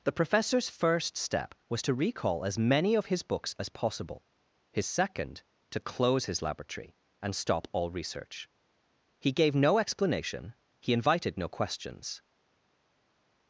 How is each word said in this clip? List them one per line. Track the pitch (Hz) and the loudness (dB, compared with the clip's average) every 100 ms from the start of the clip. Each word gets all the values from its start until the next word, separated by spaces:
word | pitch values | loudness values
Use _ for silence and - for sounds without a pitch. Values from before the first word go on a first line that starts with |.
The | - | -2
professor's | - 165 202 - 254 - | 0 2 2 4 0 0
first | - 165 165 - | 0 2 2 0
step | - - 85 - - _ | -6 -2 -2 -4 -14 _
was | 120 | -2
to | - | 0
recall | 123 185 - 104 85 98 | 0 0 0 0 0 -2
as | 98 | 2
many | 113 139 190 226 | 4 4 4 2
of | - | 0
his | 180 | -4
books | - 101 - - | -2 -4 -4 -6
as | 98 | -8
possible; | - 113 - 82 - _ _ _ _ _ | -2 -4 -2 -10 -10 _ _ _ _ _
his | - - | -4 -2
second | - 196 - 69 69 _ _ _ | -2 -2 -2 -6 -8 _ _ _
to | - | -8
close | - - 123 131 | -6 0 2 2
his | 120 90 | 0 -4
laboratory | 80 73 76 - - _ _ _ | -4 -6 -10 -12 -14 _ _ _
and | 101 98 | -6 -4
stop | - 85 - | 0 -2 0
all | 92 87 | -4 -2
research. | 90 80 71 - - - _ _ _ _ _ _ _ | -4 -6 -10 -12 -14 -16 _ _ _ _ _ _ _
He | 143 | 0
gave | 131 156 | 4 4
no | 139 143 214 | 6 6 4
explanation, | 208 - 190 95 - 64 87 - _ _ | 2 0 2 2 -2 -8 -10 -16 _ _
he | - | 0
invited | 117 131 170 - 90 | 2 4 2 0 -2
no | 85 | -6
questions. | - 107 - - - - - _ _ _ _ _ _ _ _ _ _ _ _ | -2 -4 -4 -10 -12 -12 -12 _ _ _ _ _ _ _ _ _ _ _ _